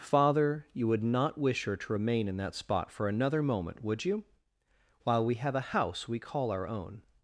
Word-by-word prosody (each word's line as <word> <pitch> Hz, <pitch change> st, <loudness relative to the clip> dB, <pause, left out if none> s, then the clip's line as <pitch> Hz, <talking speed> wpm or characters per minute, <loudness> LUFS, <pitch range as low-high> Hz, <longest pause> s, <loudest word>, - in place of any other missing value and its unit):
Father, 145 Hz, +1 st, +4 dB
you 115 Hz, -, 0 dB
would 110 Hz, -1 st, +2 dB
not 125 Hz, +7 st, +2 dB
wish 135 Hz, -5 st, +2 dB
her 100 Hz, -1 st, -2 dB
to 110 Hz, -, -5 dB
remain 110 Hz, 0 st, +1 dB
in 95 Hz, 0 st, -4 dB
that 95 Hz, -1 st, -5 dB
spot -, -, -1 dB
for 105 Hz, -, -2 dB
another 135 Hz, +9 st, +2 dB
moment, 110 Hz, -9 st, -2 dB
would 110 Hz, +7 st, -2 dB
you, 205 Hz, +3 st, 0 dB, 0.8 s
while 115 Hz, -1 st, +3 dB
we 120 Hz, +1 st, +2 dB
have 135 Hz, +3 st, -2 dB
a -, -, +3 dB
house 130 Hz, -, -1 dB
we 115 Hz, 0 st, -3 dB
call 130 Hz, +1 st, -3 dB
our 95 Hz, -1 st, -3 dB
own?" 105 Hz, -7 st, -8 dB
115 Hz, 205 wpm, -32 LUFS, 110-140 Hz, 0.8 s, Father